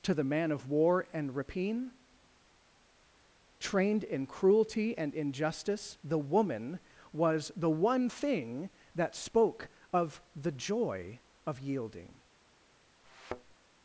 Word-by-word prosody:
To 190 - +3
the 155 - +1
man 155 +4 +1
of 135 -3 -4
war 165 +5 +4
and 145 -5 -4
rapine, 205 - -3 1.7
trained 205 +1 +2
in 135 - -3
cruelty 220 - +4
and 155 -3 -2
injustice, 155 +7 -3
the 160 +1 0
woman 160 - +1 0.3
was 160 -1 +2
the 170 -3 +1
one 235 +10 +3
thing 195 - -2 0.2
that 170 -1 -1
spoke 230 -1 +2 0.2
of 170 -3 +1
the 170 +4 -3
joy 125 - -3 0.3
of 155 -5 -4
yielding. 135 -5 -7
165 Hz, 110 wpm, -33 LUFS, 145-205 Hz, 1.7 s, war